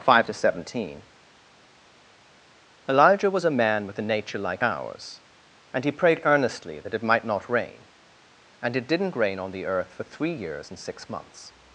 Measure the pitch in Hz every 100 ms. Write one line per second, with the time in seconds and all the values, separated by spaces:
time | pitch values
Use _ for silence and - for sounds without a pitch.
0 | - 120 113 107 104 90 80 123 90 73
1 | - _ _ _ _ _ _ _ _ _
2 | _ _ _ - _ _ _ _ - 135
3 | 160 202 202 190 170 131 110 107 101 101
4 | 107 107 - 110 95 92 120 80 58 50
5 | - - _ _ _ - _ 131 131 139
6 | 175 160 151 147 120 - 87 76 80 107
7 | 113 113 113 98 - 120 95 - - _
8 | _ _ _ _ _ _ 123 123 117 170
9 | 190 139 104 95 95 95 82 92 85 -
10 | - - 156 156 87 73 71 90 - -
11 | - 107 - - - - -